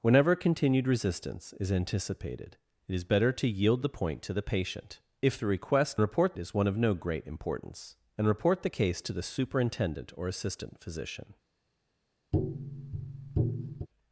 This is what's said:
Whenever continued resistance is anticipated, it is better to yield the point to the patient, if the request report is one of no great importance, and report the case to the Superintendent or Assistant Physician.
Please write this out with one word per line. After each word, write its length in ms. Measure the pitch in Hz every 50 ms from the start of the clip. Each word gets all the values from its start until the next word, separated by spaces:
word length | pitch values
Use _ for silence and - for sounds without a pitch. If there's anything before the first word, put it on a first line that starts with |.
Whenever 340 | - 113 120 139 143 165 180
continued 520 | 175 - 175 160 - 156 139 131 131 123
resistance 640 | 131 127 113 - 98 87 - - - - 92 - - - -
is 120 | 98 92
anticipated, 840 | 98 90 90 - - 98 - - 95 - - 71 64 - - - - _ _ _ _ _ _
it 80 | - 95
is 80 | 90 87
better 280 | - 107 101 110 123
to 160 | 127 - -
yield 360 | 120 104 95 101 107 120 127 127
the 140 | 143 -
point 260 | - 101 82 71 58 -
to 100 | - 95
the 80 | 101
patient, 580 | 101 - - 95 90 - - - - - - - _ _ _ _
if 160 | - 135 -
the 80 | - 117
request 560 | 101 98 90 - - 143 135 147 - - -
report 340 | 107 101 - - 175 185 -
is 160 | - 85 - -
one 140 | 104 101
of 80 | 101 98
no 180 | 107 120 110 98
great 320 | 82 82 85 82 76 -
importance, 720 | 67 78 78 - 87 71 - - - - - - - - _ _ _ _
and 100 | - 107
report 340 | 107 104 - - 165 185 180
the 140 | - - -
case 240 | - 110 87 87 -
to 140 | - - 92
the 80 | 90
Superintendent 920 | 85 - - - 131 - - 135 123 120 - - 107 85 73 73 62 - -
or 140 | - 87
Assistant 500 | 92 90 - - 98 - - - - -
Physician. 540 | - - 87 80 80 60 - - - - - - _ _ _ _ _ _ _ _ _ _ _ _ _ _ _ _ _ _ _ - 381 381 - - - - - - - - - - - - - - - - - - - - - - - - - - - - _ _ _ _ _